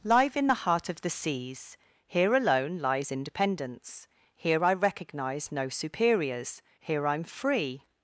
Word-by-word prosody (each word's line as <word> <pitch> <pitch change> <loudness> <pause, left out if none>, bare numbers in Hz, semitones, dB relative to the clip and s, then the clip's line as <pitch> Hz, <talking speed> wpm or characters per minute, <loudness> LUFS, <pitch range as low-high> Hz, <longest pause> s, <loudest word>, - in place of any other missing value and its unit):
Live 250 +5 +5
in 280 -1 +2
the 265 - +6
heart 170 -7 0
of 175 -2 -6
the 175 - -2
seas! 130 -5 -5 0.3
Here 185 +7 +3
alone 155 - +3
lies 135 -1 -1
independence! 140 -1 -4 0.3
Here 165 0 +1
I 180 - +6
recognize 150 -8 -2
no 135 -2 -2
superiors! 155 - 0 0.2
Here 150 -3 -2
I'm 145 +3 0
free!" 165 - -2
160 Hz, 140 wpm, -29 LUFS, 135-195 Hz, 0.3 s, the